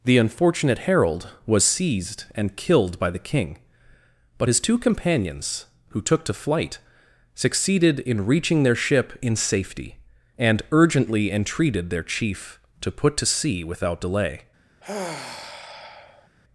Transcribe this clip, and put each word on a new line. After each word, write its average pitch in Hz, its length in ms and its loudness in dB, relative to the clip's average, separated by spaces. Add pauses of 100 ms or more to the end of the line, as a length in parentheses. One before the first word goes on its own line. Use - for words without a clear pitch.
The 127 140 6
unfortunate 131 600 2
herald 92 500 2 (160)
was 104 220 4
seized 113 680 -2
and 104 220 -4
killed 98 460 2
by 87 100 0
the 90 80 -8
king; 90 400 -4 (800)
but 120 100 0
his 123 160 2
two 233 160 2
companions, 143 920 -2 (200)
who 107 140 -6
took 160 240 0
to 101 80 -4
flight, 147 420 -4 (560)
succeeded 170 680 2
in 107 260 -2
reaching 156 360 2
their 120 120 4
ship - 480 0
in 113 120 0
safety, - 600 -4 (400)
and 110 240 2 (100)
urgently 127 600 4
entreated 104 580 0
their 85 140 -4
chief - 580 -6 (220)
to - 80 -4
put 147 260 0
to - 80 -4
sea 92 400 -2
without 85 380 -4
delay. 90 460 -4 (2000)